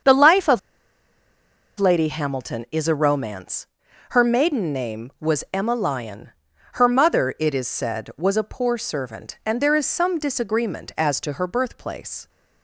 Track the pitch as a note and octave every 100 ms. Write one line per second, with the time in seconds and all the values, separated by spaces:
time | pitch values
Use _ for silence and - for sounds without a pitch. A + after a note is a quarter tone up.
0 | C4+ C4+ C#4+ F#4+ E4 A#3 _ _ _ _
1 | _ _ _ _ _ _ _ - G3 E3+
2 | D#3 C#3+ C#3+ C3+ - A#2 A#2 D#3+ D3+ D3
3 | D3 D3 A#2 G2 F#2 - - _ _ -
4 | - B3+ A#3+ A#3+ E4 C#4 E3+ C3+ A#2+ A2
5 | B2 _ D#3 D3+ - F#3+ G#3+ A#3+ F3 C3
6 | A2+ G2+ B2 _ _ _ _ - B3 B3
7 | D#4+ A3+ C3 - D#3 C3+ B2+ - A#2+ A2
8 | G#2+ - F3+ G3 G#3+ - B3 A#3+ - D3
9 | B2 A2 - - G#3+ A#3 C#4+ D4+ - -
10 | F4+ E4+ D4 - G3+ A3 A#3 G2+ - -
11 | D#3 C#3+ - C#3+ F3+ A#3 B3+ - - C#2
12 | - - - _ _ _